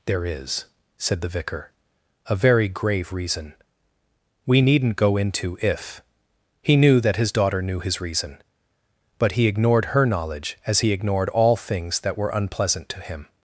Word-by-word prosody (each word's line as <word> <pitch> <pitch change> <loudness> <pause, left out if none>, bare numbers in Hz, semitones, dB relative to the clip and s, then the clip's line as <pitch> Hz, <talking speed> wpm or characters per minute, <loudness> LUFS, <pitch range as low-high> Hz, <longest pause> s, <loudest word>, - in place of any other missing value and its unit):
"There 95 -5 -2
is," 65 -7 -5 0.3
said 100 -4 -2
the 90 - -5
Vicar, 85 -1 -8 0.5
"a - - -1
very 115 +1 +4
grave 95 -2 -3
reason. 85 -4 -5 0.9
We 130 +1 +5
needn't 130 -4 +3
go 100 -1 +3
into 95 -2 -3
if." - - -3 0.6
He 150 - +5
knew 140 -3 +7
that 105 -4 +1
his 115 -2 +1
daughter 100 -3 +1
knew 95 -1 -5
his 90 0 -3
reason. 80 -5 -4 0.8
But - - +1
he 115 0 +3
ignored 115 +2 +2
her 140 0 +3
knowledge 80 - -4
as 110 -2 +3
he 110 -3 +2
ignored 95 -1 -2
all 115 +1 +4
things 85 -5 -4
that 100 0 -4
were 105 0 -2
unpleasant 100 -4 -2
to - - -8
him. 75 -2 -12
100 Hz, 165 wpm, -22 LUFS, 90-115 Hz, 0.9 s, knew